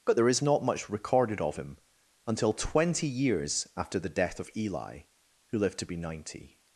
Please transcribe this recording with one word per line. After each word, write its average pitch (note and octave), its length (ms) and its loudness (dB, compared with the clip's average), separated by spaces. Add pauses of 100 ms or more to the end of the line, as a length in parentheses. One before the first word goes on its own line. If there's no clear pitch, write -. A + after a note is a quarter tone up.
But A#2 120 4
there A#2 120 6
is B2+ 140 4
not C#3+ 220 4
much - 260 -2
recorded G#2+ 520 2
of D2 160 -2
him C#2+ 240 -10 (480)
until A2 260 2
twenty E3 540 0
years A#2+ 600 0 (100)
after F#2+ 220 -4
the F2 100 -2
death F2+ 300 0
of F#2 160 -10
Eli, D2+ 460 -6 (460)
who A#2 120 -2
lived G2 200 2
to - 80 -6
be F2 100 -6
ninety. D#2+ 640 -10 (140)